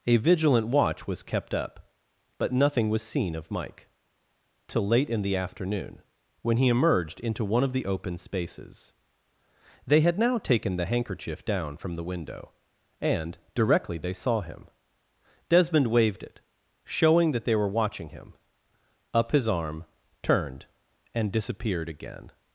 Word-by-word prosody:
A 120 -1 +6
vigilant 145 -4 +4
watch 140 +4 +2
was - - -5
kept - - -4
up, - - -5 0.5
but - - -1
nothing 125 -4 +3
was 110 +1 0
seen 110 - -2
of 80 0 -9
Mike, - - -7 0.8
till - - -1
late 120 +6 +3
in 115 -3 0
the 100 -1 0
afternoon, 95 +2 -5 0.4
when 115 0 +1
he 130 0 +4
emerged 120 - +2
into 115 -1 -2
one 115 +6 +2
of 135 - 0
the 130 0 -2
open 95 -2 -3
spaces. 90 0 -8 0.9
They 150 +2 +6
had 170 +5 +2
now 240 +1 +3
taken 115 - 0
the 90 -1 -1
handkerchief 120 +1 -4
down 85 -9 -3
from 85 -3 -7
the 85 - -6
window, 85 -4 -8 0.5
and, 80 +2 -1 0.2
directly 85 - +2
they 90 +2 -4
saw 110 +4 0
him, 80 -4 -13 0.8
Desmond 165 -6 +5
waved 110 -4 +2
it, - - -15 0.4
showing 165 +1 +4
that 120 -3 -3
they 115 - +2
were 105 -2 +2
watching 105 -6 -2
him. - - -16 0.8
up 115 0 +2
his 140 -6 +3
arm, 80 -4 -2 0.4
turned, 65 -2 0 0.5
and 110 -4 -1
disappeared 100 -5 -2
again. 80 -3 -12
110 Hz, 150 wpm, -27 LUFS, 90-125 Hz, 0.9 s, A